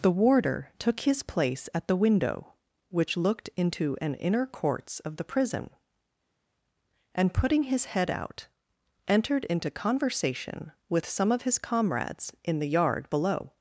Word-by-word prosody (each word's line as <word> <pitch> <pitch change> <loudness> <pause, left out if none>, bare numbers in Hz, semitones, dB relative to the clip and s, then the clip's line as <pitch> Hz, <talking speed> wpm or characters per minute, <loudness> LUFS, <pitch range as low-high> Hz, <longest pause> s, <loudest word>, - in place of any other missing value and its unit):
The 190 - +6
warder 240 +8 +4
took 235 -1 0
his 280 -1 +2
place 135 -6 -2
at 165 - -3
the 185 - +3
window, 210 +1 +2 0.4
which 170 -2 0
looked 195 +5 0
into 170 -5 0
an 150 -3 -2
inner 220 - 0
courts 150 - -3
of 155 0 -9
the - - -4
prison, 250 +8 -1 1.4
and 185 0 +2
putting 300 +3 +3
his 260 -1 0
head 185 -3 0
out - - -6 0.6
entered 225 +7 +3
into 170 -2 -1
conversation 235 - -2 0.2
with 165 -2 0
some 200 +3 +2
of 245 0 +1
his 255 -1 +3
comrades 230 -4 -2
in 165 -3 -1
the 150 - -1
yard 160 -4 +1
below. 180 +6 -1
190 Hz, 150 wpm, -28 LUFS, 165-240 Hz, 1.4 s, The